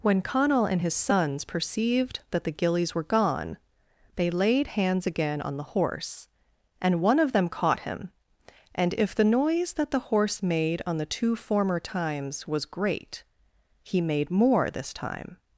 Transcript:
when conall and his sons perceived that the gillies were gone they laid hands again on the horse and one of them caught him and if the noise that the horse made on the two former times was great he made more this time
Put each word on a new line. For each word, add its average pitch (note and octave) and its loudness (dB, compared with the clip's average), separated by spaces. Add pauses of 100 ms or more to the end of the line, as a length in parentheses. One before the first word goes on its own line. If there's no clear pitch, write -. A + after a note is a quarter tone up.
when G3 4
conall C4+ 2
and F3+ 0
his E3+ 0
sons D3+ 0
perceived A#3+ -2 (100)
that - -2
the D#3+ -2
gillies E3+ 0
were E3 -2
gone D3+ 0 (580)
they F3 0
laid A3 2
hands F#3 0
again D3+ -2
on C#3 -6
the C#3+ -10
horse - -2 (520)
and F3+ 2
one A#3 4
of C#4+ 2
them F#3 2
caught - 0
him - -8 (600)
and F3+ 0
if - 0
the G#3+ 4
noise D4+ 2
that D4+ -2
the C4+ 0
horse G#3+ 0
made E3 0
on E3 -2
the D#3 -2
two A#3 -2
former G3 0
times D3 -4
was D3+ -2
great - -6 (580)
he - 0
made D3+ 0
more G#3 4
this - -8
time - -10 (180)